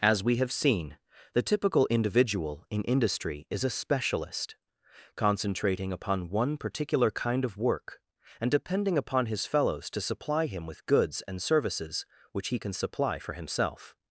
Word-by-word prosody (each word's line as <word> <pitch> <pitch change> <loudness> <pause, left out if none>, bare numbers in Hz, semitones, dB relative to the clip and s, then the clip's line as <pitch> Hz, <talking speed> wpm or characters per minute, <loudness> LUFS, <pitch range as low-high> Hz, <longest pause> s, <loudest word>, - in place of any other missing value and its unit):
As 105 -2 +5
we 120 +1 +3
have 130 0 +1
seen, 100 - +1 0.4
the 120 - +3
typical 200 -9 +4
individual 105 - +2
in 105 0 -2
industry 105 - 0
is - - -2
a - - +3
specialist, 115 - -1 0.6
concentrating 100 -2 +1
upon 95 -1 -2
one 120 - +1
particular 150 -5 +1
kind 120 +5 -1
of 115 -6 -3
work, 120 +4 -1 0.4
and 120 - +1
depending 185 +6 +1
upon 130 -3 +1
his 110 -3 -2
fellows - - +1
to - - -4
supply 155 +2 -1
him 90 - -7
with 80 - -12
goods - - +3
and 95 -1 -6
services 135 - +1 0.2
which 100 - -4
he 125 -2 -1
can 100 -3 -5
supply - - -1
for - - -7
himself. - - -3
110 Hz, 155 wpm, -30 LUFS, 95-130 Hz, 0.6 s, As